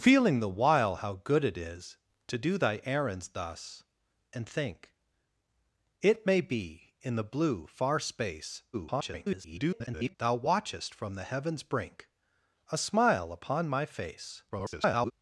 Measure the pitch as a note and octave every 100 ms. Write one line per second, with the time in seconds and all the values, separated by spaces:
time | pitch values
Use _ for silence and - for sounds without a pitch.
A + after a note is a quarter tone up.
0 | B3 C4+ A#3 B2+ G#2+ F#2 C3 D#3 G#2+ E2+
1 | G#2 F#2+ - D3 C3+ F2 E2+ F2 - -
2 | _ _ - B2 C3+ G3 A#2+ G#2 - C#3
3 | C3+ F#2 - G2 E2+ E2 - - _ _
4 | _ _ _ B2+ A2+ - C3+ E2+ - _
5 | _ _ _ _ _ _ _ _ _ _
6 | F#3+ A3 F#3+ F#3+ - A#2 F2 D#2+ _ _
7 | C3 A2+ G#2 C#3 D#3+ G2+ D2+ - C3 D3+
8 | - - G#2+ D#2 - - _ A2 D#2+ C3+
9 | - D#2+ G3+ F#3 E2 E2 D3 F#3 A2+ A2+
10 | A#2+ - A#2+ A#2+ C3+ F#3+ - E2+ - -
11 | G#2+ G2 F#2 C3 D#3 D3+ - B2+ E2 -
12 | - _ _ _ _ _ - D#3 - G#3+
13 | A#3+ B2+ E2 E2+ - C#3+ E3 C3+ D3 -
14 | F2 - - - _ G#2 F#2+ - G3+ A#2
15 | A#2+ _